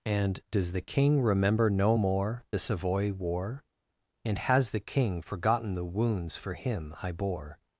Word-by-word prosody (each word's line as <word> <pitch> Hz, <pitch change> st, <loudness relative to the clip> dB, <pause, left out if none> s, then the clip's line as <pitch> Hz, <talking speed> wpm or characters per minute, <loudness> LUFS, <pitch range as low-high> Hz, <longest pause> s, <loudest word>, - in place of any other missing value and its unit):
And 100 Hz, -3 st, 0 dB
does 95 Hz, -5 st, 0 dB
the 95 Hz, 0 st, -3 dB
king 140 Hz, +8 st, +3 dB
remember 110 Hz, 0 st, +4 dB
no 100 Hz, +3 st, +4 dB
more 105 Hz, +3 st, 0 dB
the 100 Hz, -, -1 dB
Savoy 95 Hz, +2 st, +2 dB
War? 95 Hz, +7 st, -4 dB, 0.6 s
And 105 Hz, -3 st, -1 dB
has 130 Hz, -3 st, +3 dB
the 110 Hz, -, -2 dB
king 100 Hz, -6 st, -1 dB
forgotten 105 Hz, +4 st, 0 dB
the 90 Hz, -1 st, -4 dB
wounds 95 Hz, -2 st, -1 dB
for 95 Hz, -, -7 dB
him 90 Hz, -, -5 dB
I 90 Hz, -1 st, -4 dB
bore. 85 Hz, -5 st, -5 dB
100 Hz, 160 wpm, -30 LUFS, 90-110 Hz, 0.6 s, remember